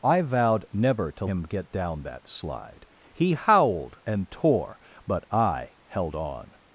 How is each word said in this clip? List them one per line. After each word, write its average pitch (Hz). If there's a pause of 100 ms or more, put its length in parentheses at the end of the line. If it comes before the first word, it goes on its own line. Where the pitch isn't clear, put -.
I 165
vowed 120
never 107
to -
him 95
get 90
down 87
that 65
slide. 58 (260)
He 175
howled 123
and 101
tore, 113 (260)
but 92
I 90 (140)
held 82
on. 71 (200)